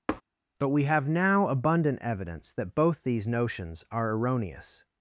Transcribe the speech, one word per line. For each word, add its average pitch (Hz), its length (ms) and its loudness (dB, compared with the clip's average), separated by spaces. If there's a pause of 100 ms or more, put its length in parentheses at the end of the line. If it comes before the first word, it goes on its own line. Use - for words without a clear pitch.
(580)
But 139 120 0
we 143 140 4
have 147 220 2
now 190 420 4
abundant 147 520 2
evidence 95 540 -6
that 95 200 -6
both 160 280 2
these 113 240 -2
notions 110 640 -4
are 113 200 -2
erroneous. 113 760 -4 (140)